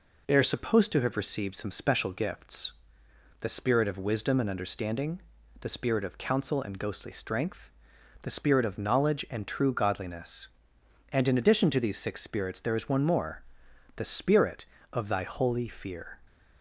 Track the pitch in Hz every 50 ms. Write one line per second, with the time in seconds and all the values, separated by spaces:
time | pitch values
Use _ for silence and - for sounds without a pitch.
0 | _ _ _ _ _ - 143 139 127 - - - - - - 226 196 - - 147
1 | 120 120 - 110 101 - - - 101 98 95 - - 101 - - - - 127 -
2 | - 98 92 - 110 98 87 - - - - - - - - - - - - -
3 | - - - - _ - - _ - 110 - - - 127 123 117 110 101 92 98
4 | 92 104 110 107 - 139 131 131 117 101 95 92 92 - - - 107 107 113 123
5 | 143 156 170 190 - - - - - - - - - 117 - - - 120 113 107
6 | 98 90 - - - - 135 139 135 - 151 139 - 101 98 92 104 104 98 -
7 | - 101 - - - - 113 113 147 190 - - - - _ - - - - -
8 | - - - - - 123 - - - 147 139 131 117 107 92 - 101 104 117 135
9 | 143 151 156 139 - - 131 110 101 - - - 139 135 123 - 110 101 101 -
10 | 95 90 87 85 85 - - - - - _ _ _ _ _ _ _ _ _ _
11 | _ - - 135 127 135 127 127 120 202 220 - 185 160 131 135 117 107 95 -
12 | - 110 - - - - - 107 95 92 92 - - 120 110 113 - - 135 135
13 | 139 160 175 131 82 78 - - - - - - - - - - - - - -
14 | 110 - - - - - 202 208 135 90 - - - _ - - - _ - 127
15 | 107 101 107 92 92 - - - 131 123 120 120 120 113 - - - 98 90 82
16 | - - - - - - _ _ _ _ _ _